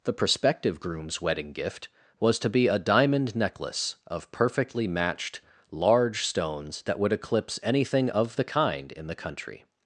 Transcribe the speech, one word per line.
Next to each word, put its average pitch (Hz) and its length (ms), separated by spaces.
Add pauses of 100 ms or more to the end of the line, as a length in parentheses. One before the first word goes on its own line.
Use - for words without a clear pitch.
The 117 100
prospective 104 640
groom's 80 420
wedding 76 320
gift - 340 (320)
was 110 200
to 117 100
be 123 180
a 104 120
diamond 127 560
necklace - 640 (100)
of 85 240
perfectly 120 560
matched, 87 540 (300)
large 107 540
stones 76 580
that 87 160
would 101 140
eclipse - 500
anything 131 460
of 113 260
the - 80
kind 73 480
in 80 160
the 82 80
country. - 500 (200)